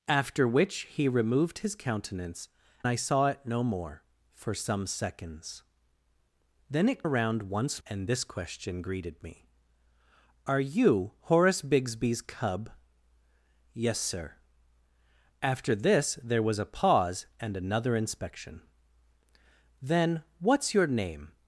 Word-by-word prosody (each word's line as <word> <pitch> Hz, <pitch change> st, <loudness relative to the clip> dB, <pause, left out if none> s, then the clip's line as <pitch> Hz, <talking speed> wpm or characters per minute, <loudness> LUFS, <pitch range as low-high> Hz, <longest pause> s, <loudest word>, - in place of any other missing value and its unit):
After 140 Hz, -2 st, +3 dB
which 160 Hz, +12 st, +2 dB
he 145 Hz, -3 st, 0 dB
removed 125 Hz, +6 st, +2 dB
his 215 Hz, -2 st, -3 dB
countenance 100 Hz, -, -6 dB, 0.4 s
I 120 Hz, -, +2 dB
saw 135 Hz, +3 st, +3 dB
it 140 Hz, -, 0 dB
no 120 Hz, 0 st, -1 dB
more 90 Hz, -, -4 dB, 0.3 s
for -, -, -6 dB
some 100 Hz, -2 st, -3 dB
seconds; 80 Hz, -3 st, -7 dB, 1.1 s
then 165 Hz, -, +3 dB
it 265 Hz, -9 st, -3 dB
around 115 Hz, -8 st, 0 dB
once 105 Hz, +9 st, -3 dB
and 100 Hz, -3 st, -7 dB
this 125 Hz, +1 st, 0 dB
question 90 Hz, -7 st, -8 dB
greeted 85 Hz, -3 st, -8 dB
me 85 Hz, 0 st, -16 dB, 1.0 s
'Are 135 Hz, 0 st, +2 dB
you 135 Hz, -, +3 dB
Horace 185 Hz, +2 st, +5 dB
Bigsby's 125 Hz, -4 st, +1 dB
cub?' 110 Hz, -3 st, -5 dB, 1.0 s
'Yes, 115 Hz, -1 st, -1 dB
sir.' -, -, -3 dB, 1.1 s
After 130 Hz, -3 st, +1 dB
this 145 Hz, +7 st, +3 dB
there 115 Hz, -2 st, +1 dB
was 110 Hz, -1 st, 0 dB
a 105 Hz, -, -5 dB
pause 90 Hz, +2 st, +3 dB
and 105 Hz, -4 st, -6 dB
another 110 Hz, +6 st, 0 dB
inspection. 110 Hz, -1 st, -6 dB, 1.1 s
Then 165 Hz, +2 st, +2 dB, 0.2 s
'What's 275 Hz, +7 st, +3 dB
your 190 Hz, -4 st, +6 dB
name?' 85 Hz, -, -4 dB
120 Hz, 120 wpm, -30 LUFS, 100-140 Hz, 1.1 s, your